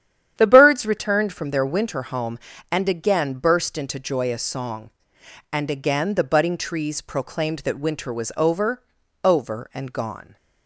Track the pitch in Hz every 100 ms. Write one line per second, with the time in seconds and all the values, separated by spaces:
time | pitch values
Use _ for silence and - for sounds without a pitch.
0 | _ _ _ _ 220 254 294 277 214 214
1 | - 202 208 - 147 139 135 175 226 143
2 | 123 131 117 117 - - - 180 190 175
3 | 208 190 139 131 165 170 - - 139 135
4 | - 131 127 117 - 135 123 110 107 _
5 | _ _ - - _ 147 147 139 143 143
6 | 180 190 143 156 170 175 - 165 151 147
7 | - 143 - - 156 160 135 113 156 151
8 | 139 117 113 - 160 165 214 247 _ _
9 | _ _ 190 165 117 110 131 135 135 131
10 | 113 - - 104 _ _